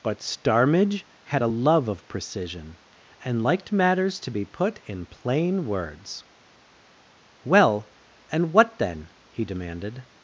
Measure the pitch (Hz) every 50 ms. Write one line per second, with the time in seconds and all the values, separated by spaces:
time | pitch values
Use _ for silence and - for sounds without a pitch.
0 | - 113 107 - - - - - _ 131 110 117 127 143 160 180 208 202 202 190
1 | - _ _ _ _ - 147 135 120 117 113 117 123 147 165 160 127 110 101 85
2 | _ _ - 101 - - - 104 90 85 87 87 78 78 82 - _ _ _ _
3 | _ - - _ - 131 120 117 113 127 170 196 - - 208 196 180 180 185 185
4 | 185 196 185 - - - 113 107 101 - - - 180 214 220 - - - 101 92
5 | 85 - - - - 123 127 151 170 180 190 196 160 113 101 95 87 78 76 80
6 | 98 - - - - _ _ _ _ _ _ _ _ _ _ _ _ _ _ _
7 | _ _ _ _ _ _ _ _ _ 123 170 208 180 120 104 104 107 - _ _
8 | _ _ _ _ _ _ - 160 175 160 156 208 233 226 - - 110 90 85 78
9 | 78 - _ _ _ _ _ - 113 95 95 90 90 87 85 85 92 107 120 127
10 | 123 _ _ _